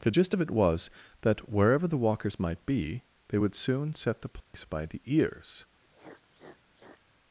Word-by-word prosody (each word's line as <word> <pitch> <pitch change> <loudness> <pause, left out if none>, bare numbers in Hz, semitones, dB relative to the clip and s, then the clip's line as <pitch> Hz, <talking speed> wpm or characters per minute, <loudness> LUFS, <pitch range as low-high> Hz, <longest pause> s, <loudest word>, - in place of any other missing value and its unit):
The - - +3
gist 180 +3 +4
of 205 - +2
it 160 - -1
was 85 -7 +3 0.3
that 110 -1 +1
wherever 115 - +5
the 160 -3 0
Walkers 110 -3 0
might 85 -2 -3
be 130 -2 -2 0.2
they 105 - +1
would 105 -1 +1
soon 140 +4 0
set 120 -7 -2
the - - -8
place - - -15
by 80 0 -6
the 80 - -12
ears. - - 0
110 Hz, 165 wpm, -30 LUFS, 100-140 Hz, 0.3 s, wherever